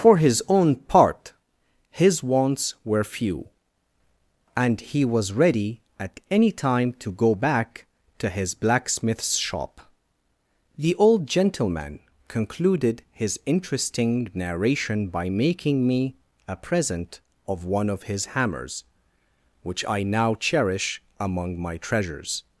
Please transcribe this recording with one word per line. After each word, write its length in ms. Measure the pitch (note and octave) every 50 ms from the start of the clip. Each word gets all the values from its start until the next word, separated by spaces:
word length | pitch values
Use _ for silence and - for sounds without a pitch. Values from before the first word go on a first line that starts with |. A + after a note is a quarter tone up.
For 160 | - A3+ G#3+
his 240 | E3 D#3 C#3 A#2 - -
own 300 | - F#3+ G3 F3+ D#3 C3
part, 560 | - - - - F#3 C3+ E2 - - _ - _ _ _ _ _ _ _ _ _ _ _ _
his 320 | - - E3 G3 F3+ - -
wants 500 | B2+ B2+ C3 C3+ C3+ C#3 C3+ - - - _ _
were 200 | A2 G#2+ G#2+ G#2+
few, 460 | - - - A#2 G2+ F2 C2 - - _ _ _ _ _ _ _ _ _ _ _ _ _ _ _ _ _ _ _ _ _
and 240 | B2 B2+ B2 A2+ -
he 240 | - - - C#3+ C#3
was 280 | A#2+ A#2 A2+ G#2 F#2+ G2
ready 480 | A#2 D#3+ F3+ C#3 A2 G2+ G#2 A#2 - _ _ _ -
at 200 | G2 - _ - _ _
any 200 | F#3+ G#3+ A3+ A3
time 420 | F#3 - - C3+ B2 B2 B2 B2 A#2+
to 180 | _ - A2
go 240 | F2+ F#2+ A#2 A2+ A2
back 500 | F#2+ A#2+ D3+ D3 A#2 A2+ - _ - _ _ _ _ _ _ _
to 120 | _ - G2+
his 260 | F2+ G#2 F#2+ F2+ -
blacksmith's 800 | _ G#2+ A2 A#2+ B2+ - - - - - A2 A2 - - - -
shop. 440 | - - - - E2+ C2+ - _ - - _ _ _ _ _ _ _ _ _ _ _ _ _ _ _ _ _ _
The 200 | - D3 E3 F3
old 320 | - G#3 A3 A#3 G#3 D#3
gentleman 720 | - - F3 F#3+ G3+ F#3 - B2 F#2+ E2+ D#2+ D2 D2 D2 - _ _ _ _ _
concluded 760 | _ - A#2 A2 - - - E3 F#3+ F#3+ D#3+ B2+ A#2 A2+ - _ _
his 280 | _ - A2+ G2+ - - _
interesting 880 | C3+ D3 D3 C#3 - C#3+ B2+ - - - - A#2+ A#2 A#2 B2 A#2+ G2 -
narration 760 | F#2 F2+ F2+ F2 E2+ G2 B2 C#3+ - - - A2 G#2+ G#2 F#2
by 200 | E2+ F2 F2 F#2
making 580 | F#2+ G#2 B2+ E3+ F3 - - D3+ C#3+ C3+ B2
me 280 | B2+ B2+ B2+ C3 C3 - _ _ _ _ _ _
a 80 | - F#2+
present 680 | - - - E3+ F3 D3+ - F2+ E2+ E2+ - - - _ _ _ _ _
of 180 | - G2 F2 F2
one 220 | F2+ G2 G2+ G#2+
of 220 | G#2 G2+ F#2+ - -
his 240 | G2+ G2 - - -
hammers, 520 | C3+ B2+ A2 D#2+ B1 B1+ - - - - _ _ _ _ _ _ _ _ _ _ _ _ _ _ _
which 240 | _ F2+ F2+ - -
I 140 | - G#2+ G2+
now 320 | G2+ G2 G#2 A2 A#2 A2+ A2
cherish 720 | - - - F3 D#3 A#2+ F#2+ F#2 G2 - - - - _ _ _ _
among 420 | G#2 G2 F2+ F2+ F2 F2+ F2+ E2+
my 160 | F2 E2+ E2+
treasures. 640 | E2+ - - A#2+ A2 G2+ E2+ D2+ C#2+ D#2 - - - _ _ _ _